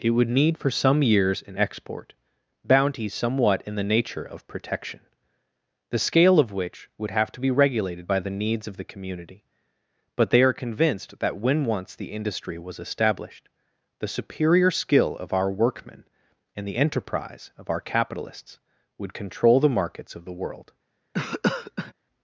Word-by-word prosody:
It 115 Hz, -1 st, +2 dB
would 120 Hz, 0 st, +3 dB
need 150 Hz, +6 st, +3 dB
for 140 Hz, -, -1 dB
some 140 Hz, +4 st, +3 dB
years 100 Hz, -5 st, +3 dB
an 95 Hz, -1 st, -15 dB
export 105 Hz, -10 st, -4 dB, 0.5 s
Bounty 135 Hz, -4 st, +3 dB
somewhat 120 Hz, -2 st, +1 dB
in 105 Hz, 0 st, -8 dB
the 100 Hz, -, -1 dB
nature 110 Hz, +3 st, 0 dB
of -, -, -14 dB
Protection, -, -, -7 dB, 0.9 s
the -, -, -1 dB
scale 175 Hz, +1 st, +6 dB
of 120 Hz, -9 st, +4 dB
which 90 Hz, -2 st, -6 dB
would 105 Hz, 0 st, -5 dB
have 110 Hz, 0 st, 0 dB
to 125 Hz, -, -14 dB
be 135 Hz, 0 st, +1 dB
regulated 110 Hz, -11 st, +1 dB
by 95 Hz, +1 st, +1 dB
the 95 Hz, -, -6 dB
needs 105 Hz, +3 st, -3 dB
of 100 Hz, -2 st, -9 dB
the -, -, -7 dB
community, 95 Hz, 0 st, -11 dB, 0.7 s
but -, -, +2 dB
they 120 Hz, +1 st, +7 dB
are 130 Hz, 0 st, +5 dB
convinced 120 Hz, -1 st, -2 dB
that -, -, -1 dB
when 135 Hz, +7 st, +1 dB
once 105 Hz, -6 st, -3 dB
the -, -, -9 dB
industry 105 Hz, -5 st, -6 dB
was 90 Hz, 0 st, -11 dB
established, 105 Hz, +4 st, -2 dB, 0.5 s
the -, -, -4 dB
superior 175 Hz, +4 st, +3 dB
skill 185 Hz, -, +2 dB
of -, -, -9 dB
our 95 Hz, +1 st, +1 dB
workmen 115 Hz, +6 st, -2 dB, 0.5 s
and 100 Hz, 0 st, -7 dB
the 100 Hz, -, -5 dB
enterprise 145 Hz, +4 st, -2 dB
of -, -, -20 dB
our -, -, -1 dB
capitalists -, -, -4 dB, 0.4 s
would 95 Hz, -2 st, -9 dB
control 115 Hz, +5 st, +3 dB
the 145 Hz, -3 st, +3 dB
markets -, -, -4 dB
of 85 Hz, -, -14 dB
the 90 Hz, -, -9 dB
world. 90 Hz, +1 st, -9 dB
110 Hz, 160 wpm, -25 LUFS, 95-130 Hz, 0.9 s, they